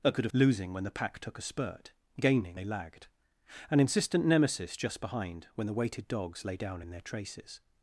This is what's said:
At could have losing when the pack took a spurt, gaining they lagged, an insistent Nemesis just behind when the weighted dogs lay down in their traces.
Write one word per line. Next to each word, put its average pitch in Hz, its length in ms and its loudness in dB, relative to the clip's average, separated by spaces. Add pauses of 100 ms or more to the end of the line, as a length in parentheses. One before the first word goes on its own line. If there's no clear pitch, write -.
At 139 120 4
could 113 140 0
have 110 80 -2
losing 120 400 4
when 95 120 -4
the 98 60 -4
pack - 280 -4
took - 200 -10
a - 40 -10
spurt, - 500 -8 (280)
gaining 104 400 2
they 92 100 -10
lagged, 98 440 -8 (640)
an 147 80 8
insistent 170 440 4
Nemesis 156 520 4
just - 240 -4
behind 92 560 -6
when 107 120 -2
the 107 60 -2
weighted 113 340 -2
dogs 92 380 -4
lay 95 120 -4
down 95 240 -6
in 87 100 -12
their 87 120 -10
traces. - 600 -12 (200)